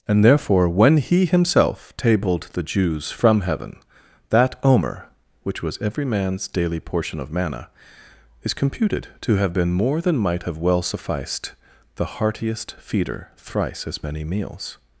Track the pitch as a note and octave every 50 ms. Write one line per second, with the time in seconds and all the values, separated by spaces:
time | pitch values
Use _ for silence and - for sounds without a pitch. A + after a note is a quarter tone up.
0 | _ - G#2 G#2 G#2 A#2 C#3 D3 - - G2+ F#2 F2+ E2+ E2+ F#2 A2 C3+ D#3+ D#3
1 | A#2 - F3 F#3 F#3+ D#3 - F3 F3 - - A#2+ E2+ A#1+ - - - - - -
2 | - A#2 A2+ G2+ G#2 G2 F2+ E2+ - - - F#2 D#2+ - - G2 F#2 E2+ D#2+ D2+
3 | - - - - - A2+ A2 G#2 F2+ F2 D#2 - - G#1 - - _ _ _ -
4 | _ _ _ _ _ _ - A2+ B2+ C3 - - - C3+ C3 A2 D2+ A#1 G1+ F#2
5 | - - _ _ _ _ _ _ _ G2 F#2+ - - D#2+ - - G#2 G#2+ G#2+ -
6 | C#3+ C3+ A2+ G2+ F#2+ F#2+ F#2+ F#2+ - - - F#2 F2 E2 E2 D#2+ - - - E2+
7 | D#2+ - - D2+ C2+ C2 D#2 F2+ F2+ D#2+ - A1+ - - _ _ - - - -
8 | - - - - _ _ _ _ - - - - C#3 C#3 - - A3+ G3+ - -
9 | - - - - - - A2 F#2+ G2+ F2+ F2 F#2+ F2 F2 F2 F2+ G#2 C3 C#3+ E3
10 | E3 F3+ E3 B2+ G#2 F2+ F2 F2+ - - D#2 D#2+ E2 F2 F2 F2+ F2 - - -
11 | - - E2 C#2+ C2 - - - - - - _ _ _ _ _ _ _ _ -
12 | E2+ - - - G#2+ G#2+ G#2+ - A2+ A2 A2 A2 - - - - - - - G2+
13 | F2+ - A1 - F2 - _ _ _ - - G#2+ F2+ C2+ - - - E2 D2+ -
14 | - D2+ D2 D#2 D#2 D#2 F2+ G#2+ F#2+ - - G2 - - - _ _ _ _ _